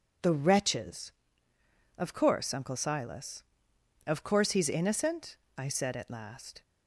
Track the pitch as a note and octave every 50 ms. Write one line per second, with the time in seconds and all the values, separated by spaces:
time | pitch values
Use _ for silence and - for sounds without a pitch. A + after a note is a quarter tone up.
0 | _ _ _ _ - F3+ E3 C#3+ C#3 E3+ G3 G3+ G3+ - - A#2+ G#2 E2+ - -
1 | - - _ _ _ _ _ _ _ _ _ _ _ _ _ _ _ _ _ -
2 | F3+ - - - D4 D4 C3 - - - - C#3 C3 - C3 - - D3+ D3+ D3
3 | A#2+ A2+ D2+ - - - - - _ _ _ _ _ _ _ _ _ _ _ _
4 | _ D3 D#3 - _ - G#3 G3+ G#3 - - G3 E3+ C#3+ - D#3+ E3+ G3+ G#3+ -
5 | - D#4 E4+ E4 - - - _ _ _ _ - C3 C#3+ - - D3 B2+ B2 B2
6 | - - B2 A2+ A2 G#2 A#2 A#2+ - - - - _ _ _ _ _